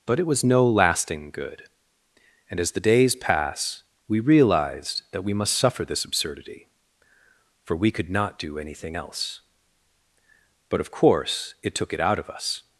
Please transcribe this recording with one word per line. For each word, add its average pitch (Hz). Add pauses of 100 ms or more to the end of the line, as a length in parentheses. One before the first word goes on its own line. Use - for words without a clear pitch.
But 123
it 175
was 147
no 127
lasting 85
good, - (880)
and 87
as 87
the -
days 120
pass - (240)
we 110
realized 92
that 92
we 101
must 104
suffer 120
this -
absurdity, - (960)
for 85
we 107
could 80
not 101
do 76
anything 78
else. - (1300)
But 101
of -
course -
it 104
took -
it 78
out 90
of -
us. - (180)